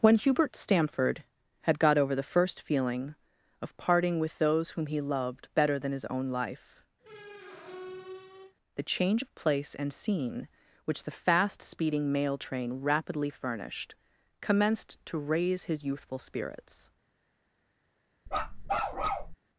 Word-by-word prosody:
When 220 0 +10
Hubert 270 +5 +3
Stamford 155 - +2 0.4
had 160 -2 +3
got 150 -1 +7
over 140 -2 +4
the 135 0 -4
first 180 0 +3
feeling 130 -1 -1 0.5
of - - -9
parting 175 -1 +3
with 160 0 -2
those 160 +2 +3
whom 160 -2 -3
he 150 0 -1
loved 135 -3 -3
better 150 -2 +4
than 140 0 -3
his 135 -1 -4
own 130 0 -3
life, 125 +2 -5 2.0
the - - -2
change 200 +6 +2
of 270 - -12
place 145 -2 0
and 145 0 -4
scene 170 - -3 0.4
which - - -1
the - - -9
fast 180 +3 +3
speeding 150 -3 0
mail 140 0 +1
train 130 0 -5
rapidly 145 0 0
furnished 115 - -6 0.4
commenced 210 +1 +2
to 165 - -4
raise 170 +5 0
his 155 -3 -3
youthful 135 -1 -5
spirits. - - -9
150 Hz, 125 wpm, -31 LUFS, 135-175 Hz, 2.0 s, When